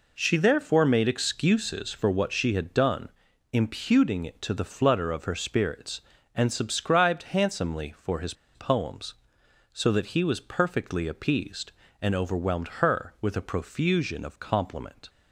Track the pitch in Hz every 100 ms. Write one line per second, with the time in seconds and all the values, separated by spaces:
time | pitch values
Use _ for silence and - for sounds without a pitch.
0 | _ - - 165 202 294 - 160 151 120
1 | 110 123 - - 160 214 - - - -
2 | 107 95 95 - 127 98 85 - 135 87
3 | - _ _ _ _ 117 110 - - 254
4 | 208 92 82 - - 95 90 - 135 113
5 | 85 80 - 87 - 117 92 - - -
6 | _ _ _ - 120 - 113 - - 165
7 | 180 170 - 190 196 - 85 78 73 -
8 | - 85 82 - _ _ - 127 73 50
9 | - - _ _ _ _ _ - 120 104
10 | - 165 175 110 _ - 180 127 - 87
11 | 80 76 - 135 73 - - _ - _
12 | 104 95 90 92 92 87 82 - 165 120
13 | - _ 107 95 - 90 - - 170 185
14 | - 76 73 - - 107 90 78 62 -
15 | - _ _